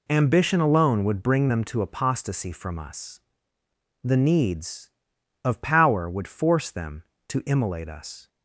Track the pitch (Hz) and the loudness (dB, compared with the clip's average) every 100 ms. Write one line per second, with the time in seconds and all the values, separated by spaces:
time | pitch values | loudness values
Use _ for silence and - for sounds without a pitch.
0 | - 151 143 165 175 185 156 156 156 110 | 0 2 4 4 2 2 4 4 4 4
1 | 101 101 123 135 139 117 110 120 95 - | 2 0 0 2 2 0 -2 -4 -4 -2
2 | 131 127 - 95 92 85 95 82 73 - | -2 -2 -6 -8 -10 -8 -8 -8 -10 -14
3 | - - _ _ _ _ _ _ _ _ | -16 -20 _ _ _ _ _ _ _ _
4 | 123 131 139 170 110 82 82 - - _ | 0 2 4 4 2 -2 -8 -14 -20 _
5 | _ _ _ _ 127 110 - 160 160 101 | _ _ _ _ -4 -4 0 4 4 2
6 | 85 92 90 - 160 165 - 92 78 76 | -2 -6 -8 -2 0 0 -2 -8 -8 -10
7 | _ _ _ 135 - 139 107 85 80 78 | _ _ _ -6 0 0 0 -4 -10 -14
8 | - - _ _ | -16 -20 _ _